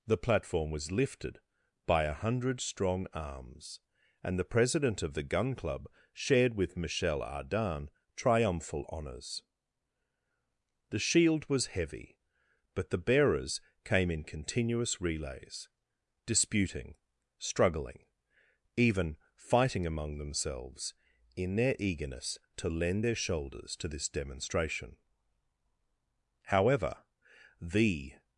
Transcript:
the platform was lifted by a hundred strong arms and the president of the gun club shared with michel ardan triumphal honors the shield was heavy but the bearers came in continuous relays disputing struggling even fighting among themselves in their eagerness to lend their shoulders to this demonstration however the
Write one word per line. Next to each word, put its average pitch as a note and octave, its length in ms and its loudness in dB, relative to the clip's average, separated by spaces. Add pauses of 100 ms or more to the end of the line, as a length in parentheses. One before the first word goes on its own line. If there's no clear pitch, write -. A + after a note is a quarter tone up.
the G#2+ 100 4
platform F2+ 540 0
was D2+ 200 -4
lifted - 480 -2 (460)
by E2 180 4
a D2+ 100 0
hundred B2 480 -2
strong F#2 520 -2
arms C2+ 680 -10 (440)
and F2+ 140 0
the F2+ 120 -2
president B2+ 540 2
of D2+ 100 -4
the D2+ 100 -4
gun G#2 320 0
club C#2+ 320 -6 (260)
shared B2 420 4
with F#2 220 0
michel E2 440 -2
ardan D2 680 -4 (260)
triumphal G#2 760 2
honors C#2+ 540 -10 (1500)
the G#2+ 100 -2
shield D#3+ 500 4
was - 280 0
heavy D2+ 420 -6 (560)
but F#2 140 -4
the - 80 0
bearers F2+ 640 2 (220)
came F#2 280 2
in D#2 120 -2
continuous A#2 760 -2
relays D#2 680 -6 (560)
disputing F2+ 720 0 (400)
struggling D#2 680 0 (720)
even F#2+ 400 4 (180)
fighting A#2+ 500 2
among D2+ 320 -4
themselves C#2+ 760 -6 (420)
in F#2 200 -2
their B2 240 2
eagerness D2 580 -4 (200)
to F#2 120 -2
lend F2 360 0
their A#2 120 0
shoulders - 640 -6
to - 120 -6
this D2 200 -6
demonstration C#2+ 880 -4 (1500)
however G2 640 2 (560)
the E2+ 580 2 (180)